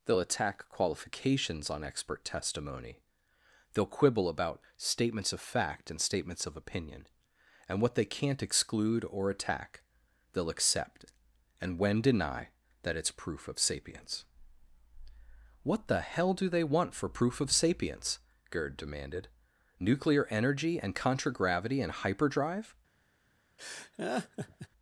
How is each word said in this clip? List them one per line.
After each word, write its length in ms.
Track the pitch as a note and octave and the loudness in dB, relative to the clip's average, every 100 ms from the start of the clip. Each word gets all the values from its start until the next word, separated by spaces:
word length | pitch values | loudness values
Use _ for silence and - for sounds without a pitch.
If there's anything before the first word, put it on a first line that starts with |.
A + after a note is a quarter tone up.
They'll 140 | - G#2 | 4 2
attack 480 | F2 - G#2+ - - | 2 0 0 -2 -16
qualifications 1000 | - F2+ D2+ - - C3 C#3 - D#2 D2 | 0 0 0 -8 -2 0 0 0 -4 -4
on 140 | D2+ | -6
expert 420 | D2 - - - | -6 -8 -6 -8
testimony. 760 | - E2 - - C#3+ B2+ A#2+ - _ _ _ _ _ _ _ | -4 -4 -4 -4 -6 -8 -10 -16 _ _ _ _ _ _ _
They'll 120 | - | 0
quibble 420 | G2 - D3 A2 F2 | 0 4 6 6 2
about 340 | D#2 E2 - _ | 0 -2 -4 _
statements 560 | _ - - A#2 A2 G2 | _ -4 0 0 0 -4
of 80 | F2 | -6
fact 520 | - B2 E2+ D2 - | -4 -2 -2 -4 -10
and 100 | D#2 | -4
statements 440 | - G2 D2+ E2+ | -2 -2 -4 -6
of 120 | - D2+ | -8 -8
opinion. 500 | - F#2+ D#2 - - _ _ _ _ _ - | -8 -8 -8 -14 -18 _ _ _ _ _ -4
And 120 | F#2+ | 0
what 140 | A#2+ | 2
they 100 | - | 2
can't 380 | G#2+ - C#3+ C#3 | -2 0 -2 -2
exclude 640 | A2 - - A2 G#2+ A#2 | 0 0 2 0 2 2
or 240 | - G2+ G2 | -2 -2 -2
attack, 540 | G2 - D#2 - - _ _ _ _ _ | -2 -2 -2 -4 -18 _ _ _ _ _
they'll 160 | F#2+ E2 | -2 -2
accept, 560 | - - - - _ - _ _ _ _ _ | 2 2 2 -2 _ -20 _ _ _ _ _
and 180 | F#2 E2+ | -6 2
when 220 | G2+ G#2 | 4 6
deny 480 | C3+ A#2 D2+ B1 - _ _ _ | 4 4 2 -4 -10 _ _ _
that 140 | F2 D#2+ | -4 -2
it's 140 | - | -4
proof 360 | - - D2 - | -4 -8 -8 -8
of 120 | - | -2
sapience. 680 | - D2 - - - - - - - - - - - - - - - - - - | 0 0 -8 -16 -10 -12 -12 -20 -20 -20 -20 -20 -20 -16 -16 -16 -20 -20 -20 -8
"What 240 | C3 A3 - | -2 -2 0
the 140 | F#2+ | 0
hell 320 | - - F3+ | 0 0 2
do 160 | F#3 F#3+ | 2 2
they 140 | E3+ | 2
want 320 | D#3+ D#3 F3 | 4 2 2
for 120 | - F#2+ | -2 -6
proof 320 | - A#2+ - | 2 2 2
of 120 | C#3 | 2
sapience?" 680 | - E3 F3+ E2 - - - _ _ _ | 4 4 2 -2 -4 -6 -6 _ _ _
Gerd 280 | F2 D2 C#2 | -4 -4 -6
demanded. 500 | D2+ D2 C#2+ F2 - _ _ _ _ _ | -8 -8 -6 -8 -10 _ _ _ _ _
"Nuclear 460 | F#2+ C#3 E3 C#3+ - | 2 4 6 4 4
energy 520 | G#2+ B2+ C#3 D#3+ E3+ | 2 2 2 0 0
and 160 | G2+ | -2
contragravity 840 | - B2+ C3+ C#3+ B2 F#2 F2 G#2+ C3+ | 0 0 2 -2 2 2 2 0 0
and 100 | F#2 | -2
hyperdrive?" 840 | - G2 G2 C#3 C#3+ D3 F#3+ A3 - _ _ _ _ _ _ _ _ - - - - F#3 A#3+ - - - - - _ | -2 -2 2 2 2 0 -2 -8 -18 _ _ _ _ _ _ _ _ -14 -14 -16 -8 -4 -4 -4 -10 -10 -10 -18 _